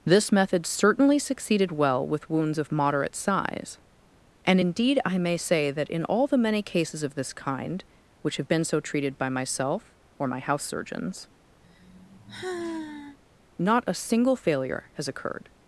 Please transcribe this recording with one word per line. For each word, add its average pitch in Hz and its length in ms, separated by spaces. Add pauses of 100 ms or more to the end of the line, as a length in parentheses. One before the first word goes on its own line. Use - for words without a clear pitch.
This 190 280
method 190 340
certainly 277 540
succeeded 202 520
well 143 340
with 151 240
wounds 156 280
of 151 140
moderate 143 440
size; - 640 (640)
and 185 160
indeed 233 460
I 185 140
may 175 180
say 151 360
that 143 180
in 165 160
all 233 200
the 285 120
many 220 240
cases 160 420
of 135 120
this 131 180
kind 139 500 (380)
which - 160
have 143 100
been 165 160
so 156 160
treated 139 380
by 131 100
myself 131 680 (200)
or 143 80
my 127 140
house 147 240
surgeons, - 640 (2250)
not 220 280
a 190 60
single 247 420
failure 135 600
has 147 140
occurred. - 420 (160)